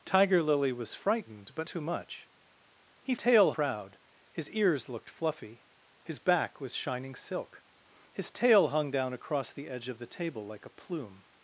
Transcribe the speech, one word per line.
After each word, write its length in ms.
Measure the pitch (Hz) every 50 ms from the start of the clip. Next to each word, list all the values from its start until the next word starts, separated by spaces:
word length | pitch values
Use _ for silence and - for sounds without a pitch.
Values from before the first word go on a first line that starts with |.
| _
Tiger 360 | - - 190 202 185 190 175
Lily 300 | 160 151 147 143 139 135
was 240 | 123 120 117 - -
frightened, 560 | - - 190 220 233 - 113 107 104 98 - -
but 140 | - 160
too 140 | 156 - 170
much. 480 | 147 156 175 110 87 - - - - _ _ _ _ _ _ _ _ _ _ _ _ _ _ _
He 120 | _ - 254
tail 380 | - - 240 247 214 196 160
proud. 480 | 117 - 147 139 117 107 98 98 95 - _ _ _ _ _ _
His 180 | _ - 143 -
ears 380 | - 220 214 185 160 131 - -
looked 220 | 120 110 _ -
fluffy. 540 | - - 165 160 - - 123 107 117 - _ _ _ _ _ _ _ _
His 160 | _ - 151 -
back 420 | _ 185 180 160 120 104 _ -
was 140 | 139 123 -
shining 400 | - - 147 127 127 131 135 131
silk. 480 | - - - 185 165 101 - - - _ _ _ _ _ _ _ - - _
His 180 | _ - 185 -
tail 380 | _ - 233 254 226 202 170 127
hung 220 | 131 151 151 143
down 220 | 131 135 131 127
across 400 | 127 120 - - 151 139 127 -
the 160 | - 143 143 156
edge 200 | 131 127 113 123
of 100 | 120 110
the 80 | 123
table 400 | - - - 175 165 135 113 104
like 180 | 101 107 104 -
a 60 | 120
plume. 540 | _ - - - 180 160 123 101 95 95 - _ _ _